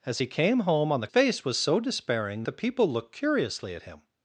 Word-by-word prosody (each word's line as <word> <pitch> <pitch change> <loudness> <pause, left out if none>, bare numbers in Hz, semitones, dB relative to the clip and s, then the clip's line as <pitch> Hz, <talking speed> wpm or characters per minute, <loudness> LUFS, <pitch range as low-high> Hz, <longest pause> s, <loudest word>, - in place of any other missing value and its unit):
As 125 -1 -4
he 130 - 0
came 185 - +2
home 155 -7 +2
on 140 - +1
the 105 - -6
face 245 - +2
was 125 -2 0
so - - +3
despairing 115 - -3
the - - -4
people 235 - 0
looked 115 -1 -6
curiously 295 +1 -2
at - - -13
him. - - -18
150 Hz, 225 wpm, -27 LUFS, -, -, so